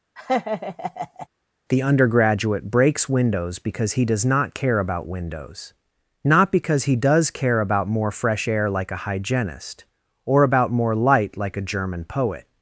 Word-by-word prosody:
The 130 0 +2
undergraduate 115 -7 +2
breaks 135 +4 +3
windows 100 -9 -1
because 110 -1 -3
he 125 -1 +1
does 110 0 0
not 135 +2 +1
care 125 -6 0
about 90 -4 -4
windows, 80 -5 -11 0.5
not 170 +7 +5
because 155 -7 0
he 135 -2 +2
does 150 +5 +3
care 120 -4 0
about 100 -2 0
more 110 -1 -1
fresh 110 +1 -2
air 105 -2 0
like 95 -1 -4
a 95 +1 -7
hygienist, 100 - -5 0.4
or 140 +3 +4
about 125 -3 +3
more 115 -2 0
light 120 -3 +3
like 100 -1 -6
a - - -4
German 95 -3 -5
poet. - - -4
110 Hz, 145 wpm, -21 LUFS, 100-130 Hz, 0.5 s, not